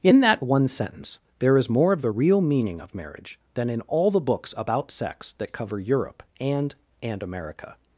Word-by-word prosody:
In 260 Hz, +9 st, +9 dB
that 220 Hz, -, +5 dB
one 135 Hz, +1 st, +3 dB
sentence 135 Hz, +1 st, -1 dB, 0.2 s
there 135 Hz, +2 st, +5 dB
is 130 Hz, -, -1 dB
more 155 Hz, +12 st, +4 dB
of 190 Hz, -, -2 dB
the 120 Hz, -, 0 dB
real 145 Hz, -, +3 dB
meaning 130 Hz, -, 0 dB
of -, -, -18 dB
marriage -, -, -13 dB, 0.2 s
than 120 Hz, -1 st, -2 dB
in 115 Hz, -1 st, -4 dB
all 170 Hz, -, +1 dB
the 195 Hz, -2 st, +2 dB
books 130 Hz, -4 st, -3 dB
about -, -, -3 dB
sex -, -, -4 dB
that -, -, -7 dB
cover 110 Hz, -3 st, -7 dB
Europe 125 Hz, +7 st, -2 dB, 0.2 s
and 140 Hz, +2 st, -2 dB, 0.3 s
and 110 Hz, -4 st, -6 dB
America. 90 Hz, -5 st, -11 dB
130 Hz, 195 wpm, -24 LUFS, 115-155 Hz, 0.3 s, In